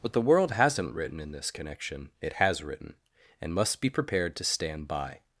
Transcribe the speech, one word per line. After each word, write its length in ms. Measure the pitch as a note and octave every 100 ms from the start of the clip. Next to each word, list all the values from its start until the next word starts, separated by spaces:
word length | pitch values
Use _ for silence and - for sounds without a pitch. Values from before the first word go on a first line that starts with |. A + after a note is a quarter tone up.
What 120 | A2+
the 80 | B2
world 300 | A#2 E3+ F3+
hasn't 420 | G#2+ C#3 C#3 E2
written 260 | D#2+ C#2+ D#2
in 120 | D2+
this 200 | D2 -
connection 580 | - D2 D2+ - C#2+ C#2+ _
it 120 | D#2+
has 300 | - G2 D#2
written, 320 | D2+ C2+ D2 - _ _ _ _
and 140 | D#2+
must 280 | F2 A2 -
be 80 | C3
prepared 460 | - C#3+ F#2+ F2
to 80 | -
stand 440 | F2+ - E2 D#2 D2+
by. 340 | D2 C#2 D2 _ _